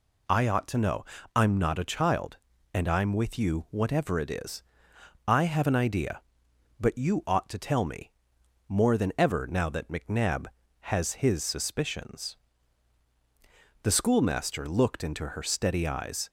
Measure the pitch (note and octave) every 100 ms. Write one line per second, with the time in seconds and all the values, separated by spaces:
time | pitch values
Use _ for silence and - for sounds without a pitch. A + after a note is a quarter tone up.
0 | _ _ - F#2+ B2 G2 - B2 G#2 A1
1 | - - - A#2 G#2+ G2 E2 D#2+ F2 -
2 | E3 A#2 - - _ _ _ F#2+ E2+ E2+
3 | G2+ G2+ A#2 - G2 D#2+ - G#2+ A2+ C#3+
4 | D#3 E2+ D2 - - - _ _ _ -
5 | - _ - B2 E3+ D3+ C#3+ B2+ B2 G2+
6 | D2 - _ _ _ _ _ _ A2+ -
7 | C#3+ G#3 - F#2 - F#2+ - C#3 E2+ G1+
8 | - _ _ _ _ _ _ G2 A#2 A2+
9 | F#2+ - E3 E2 C2 F2+ E2 D2+ - E2
10 | - A2 G#2+ C#2 - _ _ _ - G2
11 | E2+ - C3+ E2 - - - - D#3 -
12 | - - - - _ _ _ _ _ _
13 | _ _ _ _ _ _ _ _ G#2+ -
14 | - B3 A2 C2 - - C#2+ F#2+ A#2+ -
15 | E2 D2+ D2 - - - G2 F2 E2 C2+
16 | - - -